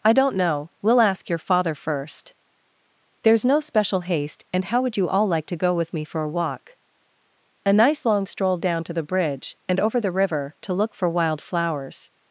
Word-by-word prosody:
"I 220 +1 +6
don't 270 -2 +3
know; 165 -4 0
we'll 235 +4 +5
ask 195 -4 +1
your 170 - 0
father 180 -1 +1
first. 150 - -5 0.9
There's 225 +1 +5
no 280 +4 +5
special 215 -11 +1
haste 160 -5 -3
and 185 0 0
how 240 +7 +1
would 255 -4 -2
you 190 -3 +2
all 200 +4 +2
like 165 -4 0
to 175 - -3
go 180 +2 +1
with 170 -1 -2
me 155 -2 -3
for 155 +1 -5
a 155 - -3
walk? 175 - -4 0.9
a 200 - +3
nice 245 +9 +4
long 205 -3 +2
stroll 185 -1 -1
down 170 -1 -1
to 170 - -7
the 165 -1 -2
bridge, 155 -4 -2
and 185 0 +1
over 225 +4 +1
the 195 -4 -1
river, 160 -6 -1
to 190 - -3
look 210 +4 -1
for 180 - 0
wild 165 -3 0
flowers." 165 -5 -4
180 Hz, 205 wpm, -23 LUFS, 165-210 Hz, 0.9 s, I